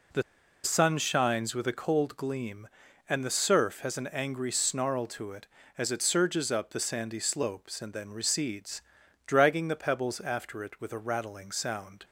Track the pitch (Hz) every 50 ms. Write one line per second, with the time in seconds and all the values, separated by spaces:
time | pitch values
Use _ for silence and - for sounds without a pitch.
0 | _ _ - 139 123 _ _ _ _ _ _ _ - - - - 165 160 160 151
1 | - - - 143 127 120 117 113 113 113 - 123 117 127 120 - - - 156 151
2 | 147 143 - - 139 135 135 131 123 107 101 101 107 - _ - - - - _
3 | _ - 147 135 131 123 - - - - 202 170 120 101 - - - 131 - 139
4 | 127 - - 139 135 139 135 127 127 123 - - - - - 135 127 139 135 127
5 | 120 113 - - 113 101 98 101 - _ _ - - - _ - 123 117 127 113
6 | - - - 175 180 175 180 170 143 120 123 107 104 - - 117 - - - 117
7 | 113 113 113 110 - - - 151 135 110 95 95 _ - - - 117 107 104 107
8 | 104 101 104 113 110 - - 165 151 127 101 101 - - - - _ _ _ -
9 | - _ _ _ _ - 135 135 139 151 147 165 165 160 156 - - 151 135 127
10 | 127 123 120 - - 147 123 120 - - - 107 104 101 - _ 113 107 117 110
11 | 107 117 117 117 113 107 101 98 95 95 - - - 127 110 104 95 95 98 101
12 | - _